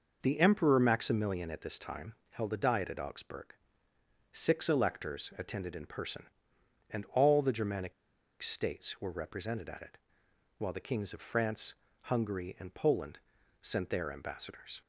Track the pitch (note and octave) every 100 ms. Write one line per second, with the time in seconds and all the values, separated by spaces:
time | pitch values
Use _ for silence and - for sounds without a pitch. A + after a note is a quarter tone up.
0 | _ _ C3 D3 F3+ G#3 D#3 C3 B2 A2+
1 | - A2+ G#2 F#2 E2 D#2+ D#2+ - - D2
2 | F#2 - _ - A2 G#2 C3 A2+ F2 D2+
3 | C#2+ - - C#2 - - _ _ _ _
4 | _ _ _ - - D#3+ - C#3+ G2+ -
5 | D#2+ C#2+ - - F#2 G#2 F2+ E2 D2+ -
6 | - - - _ _ _ _ _ _ G#2+
7 | - B2+ D3 D3 C3+ A2 G#2 G2+ F#2 _
8 | _ _ _ _ - - G2 D2 - -
9 | F#2+ E2+ D#2+ G2 G2+ A2+ E2+ - D#2+ -
10 | _ _ _ _ _ _ G2+ F2+ - A#2
11 | G2+ G#2 - A#2 A2+ A2 - - _ _
12 | - A#2+ G#2 F#2+ F2+ - F#2 - D#3 A2+
13 | D2+ - _ _ _ _ - F#2+ F2+ F#2
14 | D#2 C#2+ C#2+ D2 - - - -